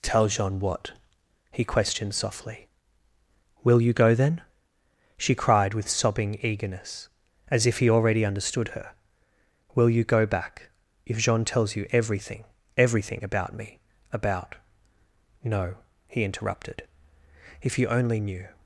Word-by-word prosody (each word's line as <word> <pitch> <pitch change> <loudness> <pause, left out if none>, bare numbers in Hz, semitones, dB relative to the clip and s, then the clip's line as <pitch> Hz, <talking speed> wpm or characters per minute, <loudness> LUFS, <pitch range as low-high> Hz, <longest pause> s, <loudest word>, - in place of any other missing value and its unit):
"Tell 110 -1 +3
Jean 100 -2 -1
what?" 95 -1 -5 0.6
he - - -2
questioned 105 -1 -1
softly. - - -6 0.9
"Will 120 0 +7
you 120 +1 +3
go 115 -1 +6
then?" 145 +7 +2 0.7
she - - +1
cried 100 0 +4
with 110 -1 -4
sobbing 105 -1 0
eagerness, 105 -4 -6 0.4
as 120 0 +3
if 120 - +2
he 125 - +4
already 110 -1 +4
understood 100 -1 -2
her. - - -12 0.8
"Will 120 -1 +6
you 115 0 +3
go 110 0 +4
back - - -5 0.4
if 120 -2 -4
Jean 115 0 +3
tells 110 -1 0
you 100 -1 -5
everything 110 -1 -1 0.3
everything 115 -4 +2
about - - -4
me - - -13 0.3
about" - - -4 0.9
"No," 95 -5 -3 0.3
he 120 - -2
interrupted. 95 -2 -7 0.7
"If 130 - -3
you 125 -1 +2
only 120 -1 +1
knew 95 -2 -7
110 Hz, 130 wpm, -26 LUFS, 100-120 Hz, 0.9 s, Will